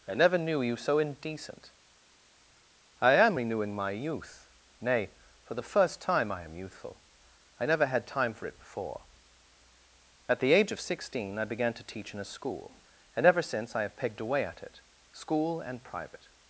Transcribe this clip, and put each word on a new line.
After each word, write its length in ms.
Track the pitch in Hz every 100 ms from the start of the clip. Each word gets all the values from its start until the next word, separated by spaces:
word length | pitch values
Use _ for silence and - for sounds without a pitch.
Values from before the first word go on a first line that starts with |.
| -
"I 60 |
never 240 | 98 170 175
knew 260 | 160 151
you 140 | 123 117
so 200 | - 151
indecent." 760 | 151 135 156 151 - - - - _ _ _ _ _ _ _ _ _ _ _ -
"I 140 | 123
am 220 | 147 226
renewing 420 | 160 117 110 104 101
my 160 | 98
youth. 580 | 101 147 123 - - - - _ _
Nay, 340 | 117 120 95 - - -
for 140 | -
the 100 | 117
first 380 | - 208 180 -
time 280 | - 170 110
I 120 | 92
am 120 | 80
youthful. 460 | 82 95 - - - _ _ - - - -
I 60 |
never 220 | 127 156 139
had 180 | 127
time 300 | - 139 123
for 100 | 107 80
it 120 | -
before. 480 | - - 87 - - - _ - _ _ _ _ _ _ _ _ -
At 120 | 123
the 120 | 131
age 180 | 175 214
of 120 | 101
sixteen 560 | - - - 127 98 104
I 80 | 107
began 260 | 113 120
to 120 | 113
teach 280 | - 110 101
in 80 | 104
a 60 | 98
school, 580 | - 135 90 - - - - - -
and 100 | 165
ever 160 | 170
since 320 | 156 113 117
I 100 | 117
have 120 | 104 -
pegged 240 | 120 107
away 240 | 113 139
at 180 | 95 -
it, 200 | - - _ _ _
school 500 | - - 156 156 165
and 200 | 123 123
private. 460 | - 90 73 - - _